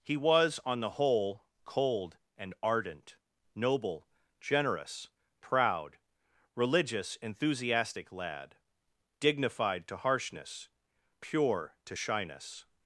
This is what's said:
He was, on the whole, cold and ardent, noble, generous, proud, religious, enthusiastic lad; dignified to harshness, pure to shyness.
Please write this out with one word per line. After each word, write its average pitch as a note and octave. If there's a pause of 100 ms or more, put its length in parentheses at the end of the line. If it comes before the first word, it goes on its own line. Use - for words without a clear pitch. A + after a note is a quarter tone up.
He D3
was, D#3+
on B2
the A2
whole, G#2+ (200)
cold A2+ (200)
and F#2+ (100)
ardent, G#2+ (360)
noble, A2+ (320)
generous, C3+ (340)
proud, G2 (560)
religious, A#2+
enthusiastic A#2
lad; D#2+ (640)
dignified A#2+
to F#2+
harshness, A#2+ (520)
pure A2+ (100)
to F#2
shyness. F2+ (180)